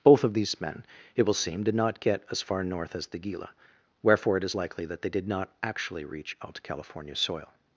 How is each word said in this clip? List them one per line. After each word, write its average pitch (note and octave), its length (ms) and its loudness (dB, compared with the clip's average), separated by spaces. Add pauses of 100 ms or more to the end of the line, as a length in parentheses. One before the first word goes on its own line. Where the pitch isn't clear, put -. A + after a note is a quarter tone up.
Both C#3+ 200 10
of A2+ 100 0
these G#2 260 -2
men, - 240 -8 (320)
it A#2+ 80 4
will G#2 100 4
seem, F2 300 -4
did G#2+ 120 0
not A2+ 260 0
get G#2 220 0 (100)
as - 100 -6
far F#2+ 220 -4
north F2+ 320 -6
as D#2+ 120 -8
the F2+ 100 -12
Gila, F2 320 -10 (520)
wherefore G#2+ 360 4
it F#2 60 0
is F#2+ 120 -6
likely F2 320 -6
that D#2+ 160 -8
they G2 80 -4
did F#2+ 180 -2
not F#2+ 220 -4 (120)
actually F2+ 420 -8
reach D2+ 380 -12
Alta - 200 -16
California D2 540 -10
soil. D#2+ 380 -6 (240)